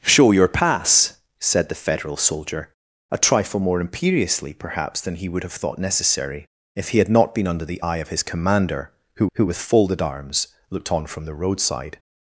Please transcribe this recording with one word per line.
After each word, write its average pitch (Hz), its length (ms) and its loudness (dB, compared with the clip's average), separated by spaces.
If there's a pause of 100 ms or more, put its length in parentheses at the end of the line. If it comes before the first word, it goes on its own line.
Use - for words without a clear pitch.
"Show 127 280 6
your 95 160 6
pass," - 680 2 (220)
said - 300 0
the - 60 -6
Federal 78 420 -4
soldier, 78 520 -4 (420)
a 98 60 -2
trifle 107 420 2
more 92 200 2
imperiously 87 760 -2
perhaps - 480 -6
than 90 140 -4
he 90 140 -6
would 90 140 -4
have 92 100 -10
thought - 240 -6
necessary 73 720 -2 (280)
if 98 140 -6
he 117 80 2
had 98 120 4
not 113 260 4
been 104 120 0
under 85 180 -2
the 87 160 -8
eye 85 160 -2
of 80 120 -6
his - 140 -4
commander, 87 680 0 (240)
who 107 180 2
who 113 120 2
with 87 140 -2
folded 95 420 2
arms 71 480 -6 (220)
looked - 200 -8
on 78 160 -2
from 78 180 -12
the 78 100 -10
roadside. 78 640 -4 (220)